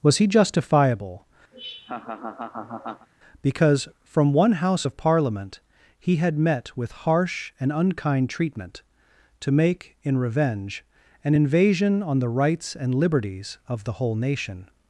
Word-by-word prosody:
Was 150 -1 +6
he 210 - +4
justifiable, 140 - +2 2.2
because 140 0 +2 0.2
from 145 -3 +3
one 170 +11 +5
house 180 -4 0
of 140 - -5
parliament 130 -12 0 0.4
he 180 0 0
had 165 -1 0
met 155 -7 -1
with 120 -2 -6
harsh 170 +2 -1
and 135 +2 -1
unkind 150 -6 0
treatment, 125 - -6 0.6
to - - -3
make, 165 +5 +1
in 140 -3 0
revenge, 115 -6 -3 0.4
an 145 +1 +3
invasion 195 +7 +3
on 140 -8 -1
the 125 -2 -1
rights 140 +9 -1
and 130 -5 -4
liberties 120 - -2
of 120 -4 -7
the 120 - -5
whole 115 -2 -3
nation? 110 -7 -5
145 Hz, 130 wpm, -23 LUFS, 120-165 Hz, 2.2 s, Was